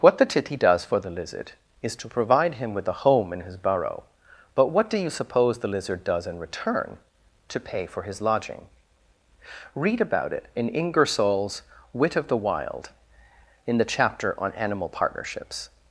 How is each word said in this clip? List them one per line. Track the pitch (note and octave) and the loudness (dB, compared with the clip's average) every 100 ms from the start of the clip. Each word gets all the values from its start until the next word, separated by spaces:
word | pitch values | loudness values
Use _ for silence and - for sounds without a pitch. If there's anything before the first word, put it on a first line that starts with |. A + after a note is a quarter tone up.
What | E3 - | 8 6
the | |
titi | C4+ D3+ - C#3+ | 2 2 -2 2
does | G2+ F2 | 4 4
for | - G#2 | 2 -2
the | F#2 | -2
lizard | F2 E2 - - - _ _ | -8 -8 -10 -14 -18 _ _
is | A#2 - | -8 -8
to | A2+ | -8
provide | B2 A2 C3+ E3+ | -4 4 4 4
him | B2+ A#2+ | -2 -4
with | G2+ F#2+ | -2 -4
a | F2 | 2
home | C#3 C3 F#2 | 4 4 2
in | F2+ | -6
his | F2+ | -10
burrow, | F#2 G2 F#2+ B1+ G1+ - _ _ - _ | -4 0 0 -2 -8 -16 _ _ -20 _
but | - C3+ | 2 4
what | E3+ A3+ | 4 2
do | G#3+ | -2
you | E3+ | -2
suppose | - B2+ B2 A#2+ A2+ | -4 -2 2 2 2
the | G#2 | -2
lizard | G2 F#2 F#2 | -2 -4 -4
does | - F2 | 0 -2
in | F2+ E2+ | -2 -10
return | E2 - - - - - _ _ _ _ _ | -10 -6 -4 -4 -6 -12 _ _ _ _ _
to | B2+ | -10
pay | - G#2+ | -6 -8
for | F2 - | -6 -8
his | F#2+ G2 | -8 -2
lodging? | G#2+ G#2+ - - - _ _ _ _ _ _ _ - - - | 0 0 -2 -14 -16 _ _ _ _ _ _ _ -20 -20 -14
Read | C#3 F3 A#3 | -2 -2 0
about | - F2 C2+ | 0 0 -2
it | C#2 - | -6 -6
in | A#2+ A#2 | -4 -2
Ingersoll's | C3+ E3+ D#3+ C#3+ - G2+ G2 G2+ - _ - _ | -2 0 4 4 4 2 2 -2 -8 _ -20 _
"Wit | B2 D#3+ | -2 0
of | E3+ - | 0 0
the | A#2+ | 0
Wild," | G2+ D#2+ B1 C2 - _ _ - _ _ _ _ - | 0 -2 -4 -10 -14 _ _ -20 _ _ _ _ -2
in | A#2+ | 2
the | |
chapter | A2 - A#2 - G#2 - | 2 2 0 0 -4 -2
on | F#2+ | -4
"Animal | - G#2+ G2+ E2+ | -2 -4 -4 -6
Partnerships." | - F#2 - - - - - - _ _ | 0 -2 -2 -10 -12 -12 -14 -14 _ _